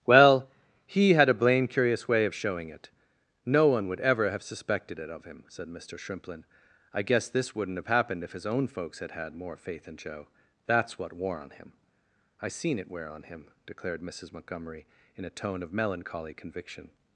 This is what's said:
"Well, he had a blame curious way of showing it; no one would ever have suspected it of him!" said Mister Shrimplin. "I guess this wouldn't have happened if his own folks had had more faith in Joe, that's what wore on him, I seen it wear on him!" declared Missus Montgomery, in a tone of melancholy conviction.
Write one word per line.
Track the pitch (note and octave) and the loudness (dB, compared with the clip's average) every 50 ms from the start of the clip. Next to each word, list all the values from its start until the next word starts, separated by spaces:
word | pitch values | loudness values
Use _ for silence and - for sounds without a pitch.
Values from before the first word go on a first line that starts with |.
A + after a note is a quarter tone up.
| _ | _
"Well, | - A#2+ C3+ C#3+ C#3 C3+ C3 C3 - _ _ _ _ _ _ _ | 10 10 10 12 10 8 6 2 -6 _ _ _ _ _ _ _
he | _ - G3 G3+ G3 F3 | _ 2 4 6 8 8
had | D#3 C#3+ C3 | 8 8 6
a | B2 | 6
blame | - A#2+ B2 B2+ C3 C3 | 6 6 4 6 4 2
curious | A#2+ - C3+ B2 A#2+ A#2 G#2+ - | 0 2 2 2 2 2 0 0
way | - A#2 A2 A2 | 2 4 4 4
of | G2+ - | 2 0
showing | - - G#2 F#2 E2+ E2 D#2+ | -2 -4 -4 -4 -4 -6 -10
it; | D#2 - - - _ _ _ _ _ _ _ _ _ _ _ | -12 -16 -20 -20 _ _ _ _ _ _ _ _ _ _ _
no | B2 C3+ D3+ D#3 | 2 4 6 6
one | D3 C3 A2+ G2 | 6 4 2 0
would | F2+ F#2 - | -2 -4 0
ever | - C3 B2+ A2+ G#2+ F#2+ | 2 2 4 4 2 0
have | G2 G2+ | 0 -4
suspected | - - A2 - - - G#2+ F#2 - - F2 | -8 -10 -12 -10 -2 -2 -2 -2 -4 -10 -10
it | D#2 D#2+ D#2 | -10 -8 -10
of | E2 D2+ - | -10 -12 -12
him!" | F2 D2 - - | -16 -18 -18 -20
said | _ - - F2 | _ -12 -12 -12
Mister | D#2+ E2+ E2 - - F2 | -10 -12 -14 -14 -14 -14
Shrimplin. | E2 - - G2 E2+ - F#2 E2+ D#2+ D#2 _ _ _ _ _ _ _ _ _ | -12 -8 -8 -10 -8 -8 -12 -12 -14 -14 _ _ _ _ _ _ _ _ _
"I | - G#2 G#2 | -6 -4 0
guess | - B2 A2+ - - | 2 2 2 2 0
this | - C3 B2+ - - | -2 -2 -4 -2 -6
wouldn't | A2 G2+ F#2 F#2 | -6 -4 -4 -4
have | F2+ E2+ | -8 -2
happened | - A#2 A#2+ A2 - F#2 E2+ E2+ | 0 2 2 2 0 -4 -8 -6
if | E2+ | -10
his | - F#2 F#2 | -10 -8 -6
own | G#2+ A2+ C3+ C#3 | -2 -2 -2 -2
folks | - - F#2+ F2 D#2 - | -2 -4 -8 -8 -8 -8
had | - F2+ E2 | -10 -12 -10
had | - E2+ D#2+ D#2 D2+ | -8 -10 -10 -10 -10
more | E2 F2+ F2 D#2 | -10 -10 -10 -12
faith | D2+ _ F#2+ E2+ D2+ _ | -10 _ -10 -10 -10 _
in | E2+ D#2+ | -16 -16
Joe, | D2+ - E2 D#2 D2+ D2 _ _ _ _ _ _ _ _ | -12 -12 -12 -12 -12 -14 _ _ _ _ _ _ _ _
that's | - A#2 A#2 A2 - - | 0 0 0 0 -2 -8
what | - F2+ E2 - | -10 -10 -10 -6
wore | E2+ F#2 F#2+ F2 D#2 | -6 -4 -4 -4 -6
on | D2 - | -10 -14
him, | - - - - _ _ _ _ _ _ _ _ _ _ _ _ _ _ | -18 -20 -20 -20 _ _ _ _ _ _ _ _ _ _ _ _ _ _
I | - | -8
seen | G#2+ - - - E3+ C#3 G2+ | -8 -8 -4 -4 -4 -4 -4
it | F2+ - | -6 -8
wear | F2+ E2+ D#2+ D#2 | -10 -10 -10 -10
on | D#2 D2+ | -12 -14
him!" | - - E2+ D#2+ D2 - _ _ _ | -14 -14 -16 -16 -16 -20 _ _ _
declared | - F2 - - F#2 E2+ D#2 | -18 -16 -8 -6 -6 -6 -6
Missus | F2 E2+ - - F2+ D#2+ - | -8 -12 -12 -12 -16 -14 -16
Montgomery, | E2 - - F2+ E2+ E2 D#2+ D#2+ D#2 D#2 _ _ _ _ _ _ | -16 -12 -10 -10 -10 -10 -12 -12 -14 -16 _ _ _ _ _ _
in | - F#2+ | -12 -12
a | E2 _ - | -12 _ -6
tone | - G#2 F#2+ F2+ | -6 -4 -4 -4
of | F2 D#2+ | -6 -6
melancholy | F2 A2 A2+ G#2 F#2 F2 E2+ - - E2+ D#2+ D#2+ D2+ | -4 -2 -2 -2 -2 -6 -8 -10 -10 -8 -8 -10 -12
conviction. | - - E2+ - F2 - - - D2+ D#2 D#2+ _ _ _ _ _ | -12 -14 -12 -12 -12 -12 -12 -16 -16 -18 -20 _ _ _ _ _